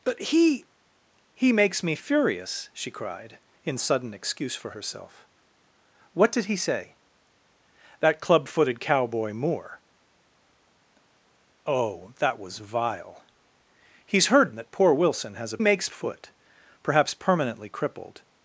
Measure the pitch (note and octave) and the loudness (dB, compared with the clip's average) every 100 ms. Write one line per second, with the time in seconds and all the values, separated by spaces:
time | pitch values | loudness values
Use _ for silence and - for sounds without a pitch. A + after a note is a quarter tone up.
0 | - - G3+ D#4+ E4 C4 - _ _ _ | -4 -4 2 4 6 4 -6 _ _ _
1 | _ _ _ _ B3+ A3 G#3 - F3 D3+ | _ _ _ _ 4 6 4 2 -4 -4
2 | - D4 A#3 F2+ F#2 - - - - - | 0 2 2 -2 -8 -12 -12 -12 -12 -8
3 | G#2 F2+ A2+ - _ _ - C3 - C3+ | -10 -10 -16 -20 _ _ -8 -6 0 0
4 | B2 G2+ - - C3 - G#2+ G2+ - G#2 | -2 -10 -8 -6 -6 -8 -10 -10 -12 -12
5 | F#2 - _ _ _ _ _ _ _ _ | -16 -20 _ _ _ _ _ _ _ _
6 | _ D#3+ A3+ A#3+ G3 G3 - A#2+ F2+ _ | _ 2 2 2 -2 -4 -2 -4 -6 _
7 | _ _ _ _ _ _ _ _ - - | _ _ _ _ _ _ _ _ -20 0
8 | D#3+ D#3 - D#3+ C3+ - C#3 A#2+ - C#3+ | 0 0 4 2 4 0 0 0 0 0
9 | A#2+ A2+ G#2+ G#2+ D3+ B2+ - - _ _ | 2 -2 -4 -4 -4 -4 -8 -20 _ _
10 | _ _ _ _ _ _ _ _ _ _ | _ _ _ _ _ _ _ _ _ _
11 | _ _ _ _ _ _ - C3 A2+ E2+ | _ _ _ _ _ _ -4 -2 -2 -4
12 | F#2 B2 C#3+ A2+ F#2+ G2 G#2 A#2 A#2 G2 | -16 -2 -2 -2 -12 -14 -6 -2 -2 -4
13 | F2+ E2+ _ _ _ _ _ _ _ _ | -12 -20 _ _ _ _ _ _ _ _
14 | _ G3 - C4 A#3+ A2+ - - F#3+ C#3+ | _ 0 4 4 4 -2 -14 2 4 6
15 | F3 - A2 G2+ A2+ A2 G#2+ G2 - - | 2 0 -10 -10 -10 0 2 2 -2 -8
16 | - - - _ _ _ _ _ - D3 | -8 -8 -20 _ _ _ _ _ 0 2
17 | C#3+ - - F3+ B2+ A2+ G#2 - D3 F#2 | 2 0 0 2 0 -4 -12 -4 -6 -6
18 | F#2 - _ _ | -16 -20 _ _